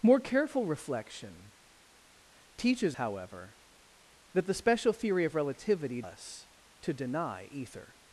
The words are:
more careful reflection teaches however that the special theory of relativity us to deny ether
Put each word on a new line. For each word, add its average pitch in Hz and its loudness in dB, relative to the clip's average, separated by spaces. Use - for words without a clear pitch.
more 247 8
careful 269 0
reflection 107 -8
teaches 233 2
however 98 -6
that 180 0
the 196 0
special 233 2
theory 185 0
of 156 -2
relativity 143 0
us - -14
to 170 -2
deny 127 -4
ether 127 -12